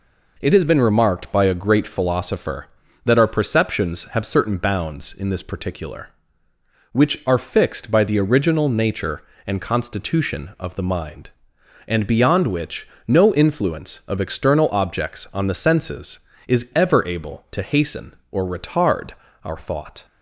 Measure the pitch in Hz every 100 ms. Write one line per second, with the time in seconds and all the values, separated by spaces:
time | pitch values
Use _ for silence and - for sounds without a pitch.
0 | _ _ _ _ 143 190 156 156 117 107
1 | 110 92 - 101 98 90 98 107 - -
2 | 90 87 - 95 - 69 - _ _ _
3 | - 117 110 - 104 160 175 - 90 82
4 | - 117 - 156 110 95 101 95 80 73
5 | - - 98 92 - - - - 78 50
6 | - _ _ _ _ _ _ _ _ 123
7 | 147 - - 123 - - 131 - - 110
8 | 104 104 95 131 151 160 151 110 110 104
9 | 80 73 _ _ - 98 - 120 - 101
10 | - 165 147 76 82 - 92 - 92 90
11 | 78 73 - _ _ _ _ _ - 113
12 | 101 113 123 180 147 87 80 - - -
13 | - 147 208 147 151 147 98 76 - -
14 | - 98 95 - 135 147 156 101 92 -
15 | 78 - - 98 98 92 160 160 - -
16 | - - _ _ - 120 120 151 180 131
17 | 90 85 76 - _ - - 143 147 -
18 | - _ _ 98 92 90 - 170 175 -
19 | - - _ _ - 80 - 80 73 -
20 | _ _